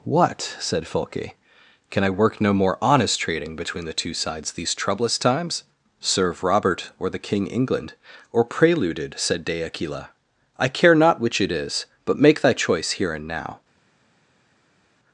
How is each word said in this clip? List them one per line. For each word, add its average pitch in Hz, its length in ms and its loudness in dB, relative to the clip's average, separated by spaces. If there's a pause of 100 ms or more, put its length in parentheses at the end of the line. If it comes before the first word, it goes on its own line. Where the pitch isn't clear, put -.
'"What?" - 560 0
said - 280 -4
Fulke. - 460 -4 (580)
"Can 98 120 2
I 98 60 2
work 101 320 2
no 104 120 4
more 95 280 2
honest 123 380 2
trading 80 360 -6
between 82 300 -8
the 78 80 -8
two 82 220 -6
sides 78 380 -6
these 87 200 -6
troublous 104 460 -2
times?" 156 440 0 (360)
'"Serve 90 420 0
Robert 95 560 2
or 90 140 -4
the 92 80 -10
King 101 260 -2
England - 480 -2 (380)
or 117 120 2
Preluded," 110 720 0
said - 300 -4
De 82 180 -4
Aquila. 76 460 -6 (480)
"I 131 120 0
care 170 260 6
not 156 260 4
which 117 180 -2
it 92 120 0
is, 73 340 -4 (200)
but - 120 2
make 147 240 6
thy 135 120 4
choice - 400 -2
here 87 200 -2
and 78 140 -8
now." 80 320 -8 (1500)